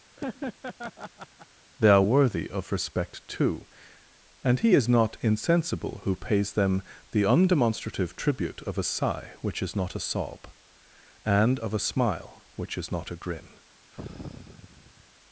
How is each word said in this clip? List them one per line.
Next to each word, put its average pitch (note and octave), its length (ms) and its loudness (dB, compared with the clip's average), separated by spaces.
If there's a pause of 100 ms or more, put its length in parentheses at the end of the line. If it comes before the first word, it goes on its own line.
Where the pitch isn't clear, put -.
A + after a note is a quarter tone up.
(1800)
They A2 120 6
are G2 120 8
worthy A2+ 500 2
of - 220 -6
respect, - 560 -4
too. G#2 380 -2 (760)
And B2+ 160 2
he A3+ 160 6
is A#2+ 140 4
not A#2 320 4
insensible G#2+ 840 0
who F#2+ 120 0
pays G2+ 380 0
them F#2+ 280 2 (300)
the G#2+ 100 2
undemonstrative A#2 920 2
tribute B2+ 460 -2
of G2+ 140 -4
a F#2+ 80 -2
sigh - 560 -4
which - 220 -4
is - 140 -4
not F#2 200 -2
a G2 40 -4
sob, - 520 -6 (720)
and A2 360 4
of G#2 140 -4
a G#2+ 60 0
smile - 640 -2 (100)
which - 220 -6
is - 160 -6
not F2 180 -4
a F2 60 -6
grin. - 440 -10 (1700)